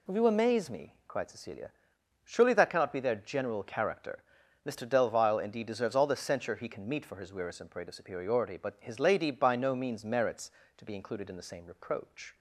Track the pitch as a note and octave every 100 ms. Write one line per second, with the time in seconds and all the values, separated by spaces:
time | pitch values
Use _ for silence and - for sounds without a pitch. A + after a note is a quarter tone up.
0 | - G3 A#3 G#3+ A#3+ A#3 D3 F2+ D2 _
1 | - G2+ F2 - - C2 - _ _ _
2 | _ _ - - B3 A3+ E3+ F3 C#3+ C#3+
3 | B2+ G#2+ - C#3 C3 G#2+ - - G#2 -
4 | - - _ _ _ _ C#3+ - A#2+ C3+
5 | A#2+ A2+ A2 G#2+ G2+ A#2 A2 A2 A#2 B2+
6 | C#3+ C3 - C3+ - G#2 A#2 - G2+ D3
7 | - F#2+ F#2 G2 F2 - F2+ F2 F2 -
8 | F#2+ F2+ F#2 A#2+ G2+ F2 G2+ - - A2+
9 | D#3 G3 D#3 B2 C3 B2 C3+ B2+ B2+ A2
10 | G#2+ A#2+ G#2 - - _ _ _ - G2+
11 | - G#2+ G2 F2+ - F2+ E2+ - - C#3+
12 | - - - _